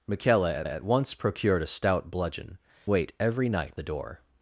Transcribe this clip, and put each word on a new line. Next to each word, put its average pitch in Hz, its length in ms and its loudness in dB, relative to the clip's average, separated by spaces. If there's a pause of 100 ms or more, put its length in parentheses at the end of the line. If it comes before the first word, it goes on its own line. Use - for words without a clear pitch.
Michele 101 400 4
at 73 200 -2
at 71 200 -6
once 127 320 2
procured 98 480 2
a 78 60 -4
stout 92 420 0
bludgeon, 87 480 -6 (320)
wait 95 280 2
every 117 300 0
night 87 300 -2
the 80 80 -8
door. 71 400 -8 (200)